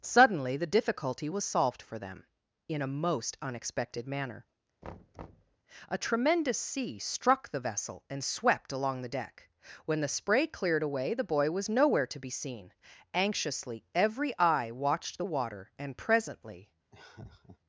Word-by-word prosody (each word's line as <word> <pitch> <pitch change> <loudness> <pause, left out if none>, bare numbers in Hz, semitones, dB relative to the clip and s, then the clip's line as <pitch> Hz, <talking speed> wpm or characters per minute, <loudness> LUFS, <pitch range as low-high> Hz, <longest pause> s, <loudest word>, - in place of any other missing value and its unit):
Suddenly 170 - +6
the 175 - -2
difficulty 160 - 0
was 200 +5 -2
solved 125 - +1
for 110 - -11
them 95 -1 -12 0.4
in 150 -3 -3
a 135 - -2
most 145 -2 -1
unexpected 120 -1 -5
manner. 135 -4 -6 1.4
A - - -3
tremendous 275 +2 +2
sea 260 -4 -4
struck 260 +1 +2
the 140 - -4
vessel 110 -5 -4
and 140 -1 -6
swept 240 - +2
along 135 -1 -2
the 125 - -8
deck. - - -8 0.4
When 155 -1 0
the 145 - -1
spray 245 - +3
cleared 170 - 0
away 140 +4 -1
the 260 - -1
boy 150 -6 +2
was 195 +4 -2
nowhere 250 - +4
to 145 - -9
be 130 -1 -10
seen. 120 -9 -7 0.4
Anxiously 150 - -1
every 235 +9 +2
eye 160 -10 +4
watched 140 +7 -2
the 180 - -2
water, 115 - -4
and 140 -2 -8
presently 110 - -1
145 Hz, 145 wpm, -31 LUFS, 125-210 Hz, 1.4 s, Suddenly